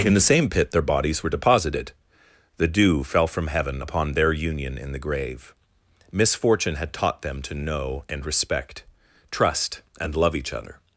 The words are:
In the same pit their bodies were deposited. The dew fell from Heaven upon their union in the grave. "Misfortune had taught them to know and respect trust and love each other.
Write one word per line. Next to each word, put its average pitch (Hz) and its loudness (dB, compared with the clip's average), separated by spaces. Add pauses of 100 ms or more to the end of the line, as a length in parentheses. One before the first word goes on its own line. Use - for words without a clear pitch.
In 101 6
the 101 6
same 143 4
pit 82 0
their 85 2
bodies 73 0
were 82 -4
deposited. 73 0 (640)
The 82 2
dew 82 4
fell 82 2
from 85 -4
Heaven 69 -4
upon 73 -2
their 78 2
union 76 -4
in 67 -10
the 67 -8
grave. 67 -6 (560)
"Misfortune 104 2
had - -6
taught - -2
them 67 -6
to 71 -8
know 71 -4
and 71 -8
respect - -4 (480)
trust - 0 (180)
and 78 -6
love 80 2
each 67 -6
other. 52 -10 (160)